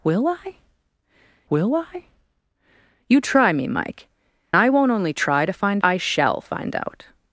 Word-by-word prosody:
"Will 180 - +1
I 370 +2 -6 0.9
will 175 - 0
I? 340 +2 -6 1.0
You 265 +3 +6
try 260 -5 +4
me, 140 -4 -3
Mike. - - -6 0.5
I 245 +3 +6
won't 275 -2 +3
only 180 -9 -2
try 145 +2 +1
to 190 - -3
find 200 +1 -2
I 180 0 +3
shall 175 - 0
find - - -8
out." - - -8
215 Hz, 150 wpm, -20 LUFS, 170-280 Hz, 1.0 s, You